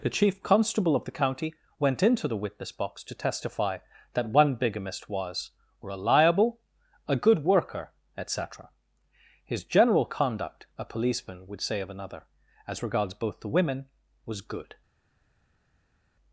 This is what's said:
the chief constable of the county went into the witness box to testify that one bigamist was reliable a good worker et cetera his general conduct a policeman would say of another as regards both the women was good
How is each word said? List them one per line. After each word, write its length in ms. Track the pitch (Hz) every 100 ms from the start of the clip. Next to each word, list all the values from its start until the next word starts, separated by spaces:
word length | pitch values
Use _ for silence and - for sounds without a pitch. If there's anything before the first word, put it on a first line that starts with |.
the 80 | 120
chief 320 | - 202 -
constable 540 | - 214 214 - 175
of 100 | 139
the 60 | -
county 420 | - 135 - 160 - _ _
went 240 | 139 127
into 240 | 214 254 139
the 100 | 107
witness 360 | 101 _ -
box 320 | - 101 -
to 100 | -
testify 640 | 120 139 - 120 - 101 95 _ - _
that 160 | - 113
one 240 | 127 151
bigamist 560 | 123 120 101 95 - -
was 400 | 98 92 90 - _ _ _
reliable 760 | 98 95 104 139 165 175 233 - _ _ _ _ -
a 100 | 135
good 280 | 220 185
worker 480 | 147 196 - 92 82 _ _ -
et 140 | 92
cetera 400 | - 85 - - _ _ _ _ _ _ _
his 180 | _ 110
general 440 | - 190 240 185 120
conduct 580 | - 135 107 82 _ - -
a 80 | -
policeman 600 | 113 123 120 - 92 92
would 120 | 101
say 220 | - 104
of 80 | 95
another 340 | 98 95 87 _ _ _ _ -
as 160 | 101
regards 300 | 113 113 98
both 280 | - 110 -
the 120 | 104
women 380 | 147 165 135 135 _ _ _
was 160 | - 104
good 360 | - 95 78 - _ _ _ _ _ _ _ _ _ _ _ _ _ _ _